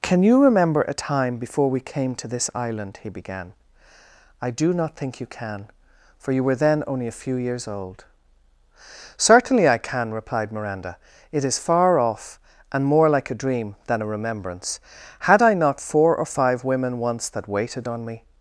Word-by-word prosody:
"Can 180 0 +3
you 245 +6 +7
remember 180 - +5
a - - -3
time 135 -3 -2
before 135 +4 -1
we 130 -1 -2
came 130 -1 -5
to - - -9
this 120 +1 -2
island?" 110 -5 -7
he 110 - -9
began. 95 -2 -12 0.9
"I 125 - -3
do 155 +9 0
not 160 -3 -3
think 140 -7 -9
you 125 - -8
can, 105 -3 -11 0.5
for 135 - -6
you 130 0 +1
were 130 0 +1
then 150 +2 +2
only 130 -3 -4
a 115 - -10
few 130 -1 -5
years 125 -1 -5
old." 95 -3 -11 1.1
"Certainly 240 +1 +6
I 115 - +5
can," 120 -1 -5
replied 110 0 -5
Miranda. 95 -4 -8 0.4
"It 145 -2 -1
is 130 -4 0
far 175 +1 +4
off, 115 -3 -3 0.3
and 135 0 -1
more 155 +3 +5
like 140 -3 +1
a 130 - -5
dream 115 -4 -4
than 115 -2 -1
a - - -4
remembrance. 105 -4 -6 0.5
Had 200 +5 +8
I 225 -2 +7
not 145 -6 +1
four 155 +2 +3
or 155 - -3
five 125 -4 0
women 130 -2 -2
once 120 -1 -3
that - - -9
waited 115 +5 -5
on 115 -1 -7
me?" 115 0 -12
125 Hz, 185 wpm, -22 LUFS, 115-150 Hz, 1.1 s, Had